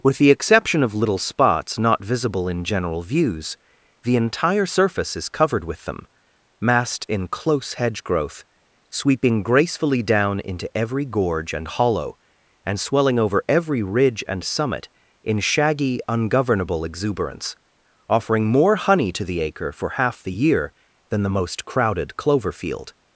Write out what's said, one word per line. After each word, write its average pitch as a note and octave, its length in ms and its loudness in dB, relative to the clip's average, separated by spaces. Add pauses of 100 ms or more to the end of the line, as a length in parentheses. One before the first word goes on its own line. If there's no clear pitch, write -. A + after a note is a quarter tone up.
With C3+ 140 4
the C#3+ 140 8
exception G3 500 4
of A2 140 0
little G#2+ 240 0
spots F2+ 580 0
not A2+ 260 2
visible G#2 440 -2
in F2 160 -4
general E2+ 400 -2
views, G2 520 -2 (480)
the B2 120 2
entire E3 500 0
surface F#3 500 0
is E2 140 -8
covered C#3+ 340 0
with D#2+ 220 -8
them, C2 220 -10 (520)
massed A#2+ 480 0
in F#2+ 200 -2
close - 460 -2
hedge A#2 300 -4
growth, D#2 400 -2 (460)
sweeping B2 540 2
gracefully C#3 580 2
down G2+ 380 0
into - 360 -8
every A#2+ 300 -2
gorge F2+ 480 -2
and D#2+ 140 -6
hollow, F#2 500 0 (480)
and G2 140 -2
swelling C#3 400 2
over G2+ 280 2
every D#3 360 0
ridge A2+ 440 2
and F#2 160 -4
summit - 460 -4 (340)
in G#2+ 160 0
shaggy, C#3+ 680 0
ungovernable A2 760 0
exuberance, F2 720 -6 (540)
offering A2 380 2
more D#3 300 4
honey E3 340 2
to G2+ 120 -6
the F2 160 -4
acre D#2 320 -4
for E2+ 180 -6
half - 340 -2
the F#2+ 100 -6
year G2+ 400 0 (360)
than G#2 120 -2
the G2 160 0
most F2+ 260 -4
crowded G#2 540 -2
clover B2+ 340 0
field. - 440 -8 (200)